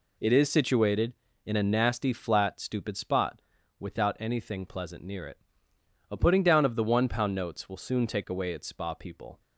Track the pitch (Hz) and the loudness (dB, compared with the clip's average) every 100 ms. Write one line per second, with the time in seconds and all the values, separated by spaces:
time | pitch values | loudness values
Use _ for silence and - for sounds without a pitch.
0 | _ _ 110 127 147 156 135 120 107 104 | _ _ 4 4 6 2 2 2 4 2
1 | 117 - _ _ - 107 101 110 120 120 | -2 -6 _ _ -4 0 2 2 2 0
2 | 135 120 - 107 101 - - 107 - 101 | -4 -4 2 2 2 -4 -8 -6 -6 -8
3 | - 135 90 - _ _ _ _ 101 - | -2 0 0 -6 _ _ _ _ -8 0
4 | 104 - 113 120 - 98 92 92 90 87 | -2 0 -4 -4 -4 -8 -6 -8 -8 -10
5 | 92 98 73 - _ _ _ _ _ _ | -10 -8 -10 -14 _ _ _ _ _ _
6 | _ 104 170 185 175 156 139 113 110 120 | _ 2 4 4 4 4 4 0 2 2
7 | 127 117 104 95 90 - - 95 - 127 | 2 0 0 0 -4 -8 -12 -12 -4 -2
8 | 117 107 - 92 90 82 - - 82 80 | 0 -2 -4 -4 -4 -6 -10 -8 -6 -6
9 | 90 85 58 - _ | -12 -14 -16 -18 _